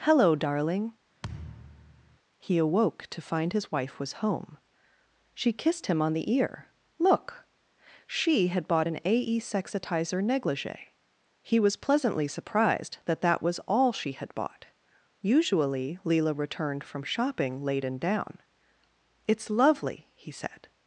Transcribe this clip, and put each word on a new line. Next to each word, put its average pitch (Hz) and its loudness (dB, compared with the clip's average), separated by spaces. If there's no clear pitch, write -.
"Hello, 262 6
darling!" 156 0
He 175 0
awoke 165 2
to - -10
find 165 -2
his 208 -2
wife 135 -4
was - -8
home. 156 -4
She - -2
kissed - 0
him 160 2
on 156 2
the 160 -2
ear. - 0
"Look." - 2
She 226 2
had 175 -2
bought 160 2
an 165 -4
A 208 2
E 233 0
Sexitizer 185 -4
negligee. 220 -4
He 226 2
was 202 4
pleasantly 247 0
surprised - -2
that 160 0
that 170 2
was 170 0
all 240 2
she - -6
had - -10
bought. - -8
Usually, 165 0
Leela 156 2
returned 147 -4
from 139 -8
shopping 143 -2
laden 135 -2
down. 180 -4
"It's 220 -2
lovely," 233 2
he - -16
said. - -10